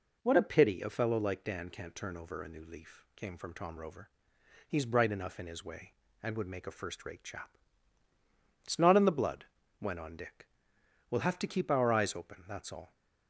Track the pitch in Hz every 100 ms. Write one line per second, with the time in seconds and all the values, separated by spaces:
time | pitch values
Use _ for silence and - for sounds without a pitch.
0 | _ _ 233 269 - - 123 87 104 -
1 | 117 113 104 95 110 90 87 - 85 -
2 | 98 87 82 82 82 80 80 80 80 -
3 | _ - 104 90 90 82 87 82 80 87
4 | 92 _ _ _ _ - _ 156 120 120
5 | 113 101 92 - 87 82 85 82 92 _
6 | _ _ 113 110 92 90 98 - 90 -
7 | - - - - - _ _ _ _ _
8 | _ _ _ _ _ _ - - 170 196
9 | 196 147 95 67 - _ _ _ 101 85
10 | 80 82 90 _ - _ _ _ _ _
11 | _ 120 135 175 - 185 - 135 120 110
12 | 101 87 - - 90 98 - 80 80 _
13 | _ _